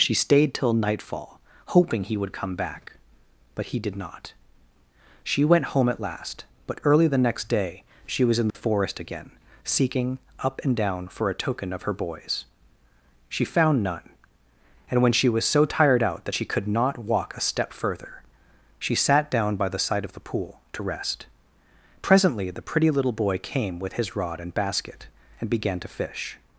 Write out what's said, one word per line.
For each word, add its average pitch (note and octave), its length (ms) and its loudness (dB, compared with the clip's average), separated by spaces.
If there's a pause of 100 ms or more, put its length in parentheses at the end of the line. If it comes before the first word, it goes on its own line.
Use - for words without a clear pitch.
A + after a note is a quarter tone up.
She - 140 0
stayed C#3+ 400 2
till A#2+ 180 0
nightfall, G#2 640 -4 (280)
hoping D3 380 2
he G#2+ 120 -4
would G2 160 -4
come F#2+ 220 -6
back, E2+ 380 -8 (600)
but - 140 -6
he - 100 -6
did G#2 180 -4
not. - 380 -12 (920)
She - 220 2
went D#3 300 4
home B2 140 4
at A#2+ 100 -4
last, - 460 -8 (200)
but - 180 -6
early D3+ 240 6
the C3+ 120 2
next B2 280 0
day F#2+ 360 -2 (240)
she - 160 0
was A#2 160 4
in A2+ 80 2
the - 160 -4
forest G2+ 360 0
again, E2 300 -10 (340)
seeking B2+ 540 0 (220)
up - 240 -2
and C3 120 2
down F#2+ 320 -2
for G#2 220 -2
a F#2 60 -2
token G2+ 360 -4
of F#2 120 -6
her G#2 100 -2
boys. E2+ 520 -6 (840)
She - 160 -2
found D#3 380 4
none, F2 260 -4 (800)
and B2 140 4
when A#2+ 100 4
she B2+ 160 4
was A2+ 160 0
so D3+ 200 4
tired C#3+ 360 4
out F2+ 240 -2
that - 100 -4
she - 120 -4
could G#2 240 -2
not A#2+ 280 0
walk G#2+ 400 -2
a - 40 -8
step - 320 -2
further, - 500 -6 (560)
she - 160 -2
sat D3 340 2
down G#2+ 280 0
by G2 100 0
the F#2+ 120 -4
side G2+ 260 -2
of G2 100 -10
the - 80 -14
pool - 400 -6 (120)
to G#2 100 -8
rest. - 460 -6 (760)
Presently C3 500 4
the - 160 -12
pretty D#3+ 240 4
little C3 220 2
boy G2+ 260 2
came G2 400 -4
with F#2 140 -4
his - 240 -4
rod E2+ 240 -4
and F2 120 -8
basket, - 540 -4 (320)
and A2 100 -4
began G#2 300 0
to - 80 -10
fish. - 500 -8 (220)